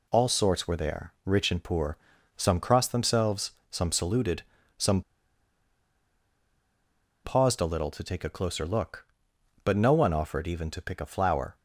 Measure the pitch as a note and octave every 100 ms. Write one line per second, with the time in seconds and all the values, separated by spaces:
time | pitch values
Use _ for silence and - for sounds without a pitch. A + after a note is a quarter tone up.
0 | _ A2+ B2 - G2+ F2 - E2 D#2 E2
1 | F2 _ - G2 - F2 - E2+ D2 -
2 | _ _ _ - - F2+ - B2 - B2
3 | A2+ A#2 A2 G2 - _ _ - F#2 -
4 | F2 A#2 G2 E2 - _ _ _ - F#2+
5 | - _ _ _ _ _ _ _ _ _
6 | _ _ _ _ _ _ _ _ _ _
7 | _ _ - C3 C3 - E2 D#2+ D2+ -
8 | - F2+ D#2 - F2+ - D#2+ A2 - -
9 | _ _ _ _ _ _ - G2+ A#2 D#3+
10 | A#2 D#2 D#2 C#2+ D#2+ E2+ D#2+ - - F#2
11 | D2+ - F#2 D2 D2 -